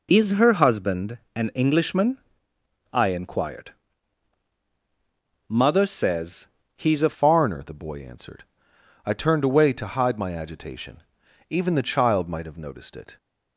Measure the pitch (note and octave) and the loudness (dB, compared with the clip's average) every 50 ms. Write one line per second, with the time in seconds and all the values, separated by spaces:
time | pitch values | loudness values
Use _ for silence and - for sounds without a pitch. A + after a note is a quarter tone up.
0 | _ - F3 G#3+ A3 G3 G3+ G3 A#3 A#3+ G#3+ E3+ D#3+ C3 A2+ G#2 F#2 G2+ F#2 F2+ | _ 4 4 4 6 4 2 4 4 4 6 6 4 4 4 2 -2 -2 -2 -2
1 | F#2+ G#2 A#2+ - _ _ _ A#2 A2+ A2+ _ C3 B2+ C3+ D3 E3 E3 - - F#3 | -4 -8 -10 -14 _ _ _ -6 -6 -4 _ 0 2 2 2 2 0 0 0 0
2 | G3+ A#3+ C4 - _ _ _ _ _ _ _ _ _ _ _ _ _ _ - B2 | 0 0 -2 -4 _ _ _ _ _ _ _ _ _ _ _ _ _ _ 0 0
3 | A2+ G2 F2+ F2 F2+ - - F#2+ D#2+ D2+ B1+ A1+ - - _ _ _ _ _ _ | 0 2 0 -4 -6 -4 -4 -4 -4 -4 -8 -14 -18 -20 _ _ _ _ _ _
4 | _ _ _ _ _ _ _ _ _ _ _ _ _ _ _ _ _ _ _ _ | _ _ _ _ _ _ _ _ _ _ _ _ _ _ _ _ _ _ _ _
5 | _ _ _ _ _ _ _ _ _ _ A2 A#2+ B2+ C#3+ D3+ F#3+ G3+ F#3+ - - | _ _ _ _ _ _ _ _ _ _ 2 4 4 4 4 2 0 0 -2 -2
6 | A2+ F#2+ F2 E2 E2 E2+ - - - _ _ _ _ _ _ _ - D#3 D#3 C#3+ | 0 0 0 -2 -4 -6 -8 -10 -10 _ _ _ _ _ _ _ 0 0 2 2
7 | D3+ D3+ - - - D3 E3 E3 D3+ A#2 E2+ C#2 D2+ - D#2 C#2+ D#2+ D#2 D2+ C#2+ | 0 -2 0 2 2 4 4 4 2 0 -2 -6 -10 -14 -14 -12 -10 -10 -10 -10
8 | C#2 B1 A#1+ - - - - - - _ _ _ _ _ _ _ _ _ _ _ | -12 -14 -16 -16 -16 -16 -16 -20 -20 _ _ _ _ _ _ _ _ _ _ _
9 | _ G#2 G#2+ - - D#3 D#3+ D3+ C3+ C3+ C3 D3+ D3+ C3+ C3 - A2+ G2 - C3 | _ -4 -4 0 2 0 2 2 2 4 4 4 4 4 2 -2 -8 -6 -2 0
10 | B2 B2+ A#2 G#2 G2 F#2 F2 E2 D#2+ D#2 E2 - - - C2 - - - - - | 0 0 0 -2 -4 -6 -4 -6 -8 -8 -10 -12 -12 -12 -12 -12 -14 -16 -16 -20
11 | _ _ _ _ _ _ _ _ _ _ - F3 F3+ F3+ E3+ C#3+ B2 - - C#3 | _ _ _ _ _ _ _ _ _ _ -4 -2 0 2 0 0 0 0 0 2
12 | B2+ A#2 G#2+ F#2+ F2 E2 E2+ D#2+ E2 D#2+ C#2+ D#2+ D2+ C#2+ C2 B1 A#1+ - - A#1 | 2 4 2 0 0 -2 -6 -8 -8 -10 -12 -10 -12 -12 -12 -12 -16 -16 -16 -16
13 | G#1 - - _ _ _ _ _ _ _ _ | -18 -18 -20 _ _ _ _ _ _ _ _